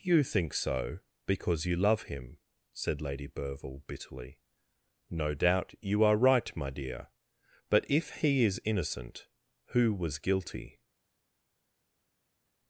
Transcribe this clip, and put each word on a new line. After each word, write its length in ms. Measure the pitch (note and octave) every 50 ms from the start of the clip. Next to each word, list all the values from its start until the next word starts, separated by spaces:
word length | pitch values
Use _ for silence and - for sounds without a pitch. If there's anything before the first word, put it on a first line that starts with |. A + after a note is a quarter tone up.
| -
"You 200 | F#3 F3 D#3 C#3
think 300 | - - G2+ E2+ D2+ -
so 460 | - - D#2 C2+ B1+ B1 A#1+ D#2 F#2 _ _ _ _ _
because 400 | - G2 - - G2 E2+ D#2 D#2+
you 100 | F2+ E2+
love 280 | E2+ F#2+ G#2 A2 G#2 -
him," 360 | - D2 C2+ B1 B1 D2 _ _ _ _ _ _ _ _
said 280 | - - E2+ D#2 D2
Lady 260 | D2 C#2+ C#2 C#2 C#2+
Burville 560 | C2+ _ C#2+ C#2+ C#2 C#2 C#2 - C#2 C2+ C#2 -
bitterly. 540 | - C#2+ C#2 - - C2+ C2 B1 C2 - _ _ _ _ _ _ _ _ _ _ _ _ _ _ _
"No 240 | F2+ D#2+ D2+ D2+ D2+
doubt 400 | D2 F2 F2 F#2 F#2 - - - _
you 240 | - G2 G2+ G#2 G#2+
are 140 | G#2+ G#2+
right, 360 | G#2+ A#2+ C3 C3 B2 - - -
my 160 | - C#2+ C#2
dear; 360 | C2 C2+ C2+ B1+ B1 A#1+ - _ _ _ _ _ _ _ _ _ _ _ _ _
but 160 | G2+ G#2 - -
if 280 | C#3 D#3+ - - -
he 260 | - - D3 C#3 C3+ A#2+
is 180 | G#2 F#2 - _
innocent, 600 | G#2+ A2 F#2+ D#2 - - - B1 A1+ - - - _ _ _ _ _ _ _ _
who 260 | - - B2 A#2+ A2+ G#2
was 240 | F#2 F2 D#2+ D2+
guilty? 600 | - - F2+ G2 F#2+ F2+ - - B1 A1 - - _ _ _ _ _ _ _ _ _ _ _ _ _ _ _ _ _ _ _ _ _ _ _ _ _ _ _ _ _ _ _ _ _ _ _ _ _ _